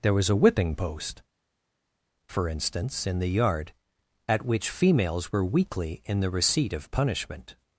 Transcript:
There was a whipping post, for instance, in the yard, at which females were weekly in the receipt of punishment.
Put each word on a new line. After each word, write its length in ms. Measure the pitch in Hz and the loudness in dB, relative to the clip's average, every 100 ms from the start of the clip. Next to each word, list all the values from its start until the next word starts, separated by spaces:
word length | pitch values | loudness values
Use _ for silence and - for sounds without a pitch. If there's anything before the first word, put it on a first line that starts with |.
There 120 | 107 | 4
was 160 | 101 95 | 2 2
a 40 | |
whipping 400 | 104 214 226 85 | 6 4 4 0
post, 460 | 76 87 78 - - _ _ _ _ _ _ _ _ _ _ _ | -2 -4 -6 -12 -12 _ _ _ _ _ _ _ _ _ _ _
for 220 | 98 85 | -4 -4
instance, 580 | 78 - 87 127 - - | -4 -6 -4 -6 -4 -4
in 140 | 90 | -2
the 100 | 90 | 0
yard, 440 | 98 117 80 76 _ _ _ _ _ - | 2 0 0 -6 _ _ _ _ _ -2
at 160 | 110 123 | -2 0
which 240 | 113 - | -2 -2
females 600 | - 185 151 87 85 - | 2 4 4 2 -2 -2
were 140 | 104 | 0
weekly 580 | 92 147 190 - 80 - - | 2 0 0 -4 -6 -6 -4
in 160 | 101 | -2
the 80 | 95 | 0
receipt 420 | 90 - - 123 | 0 0 0 -2
of 180 | 78 - | -4 -4
punishment. 680 | - 135 95 - 78 - - _ | -2 -2 -2 -8 -12 -14 -20 _